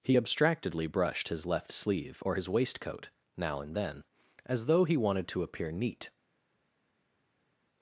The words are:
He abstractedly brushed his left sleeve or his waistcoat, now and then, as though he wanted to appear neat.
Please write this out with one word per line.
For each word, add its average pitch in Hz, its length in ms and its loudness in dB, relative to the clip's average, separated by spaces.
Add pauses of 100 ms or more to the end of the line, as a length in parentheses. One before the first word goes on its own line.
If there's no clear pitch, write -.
He 127 140 6
abstractedly 117 720 2
brushed 85 420 0
his 80 160 -4
left 87 260 -2
sleeve 80 520 -2
or 92 120 0
his 90 140 -2
waistcoat, - 600 -2 (260)
now 78 240 -2
and 76 140 -8
then, 78 300 -4 (400)
as 117 220 -2
though 165 180 4
he 160 120 2
wanted 98 320 2
to 92 140 -2
appear 80 300 -6
neat. 101 380 -4 (1700)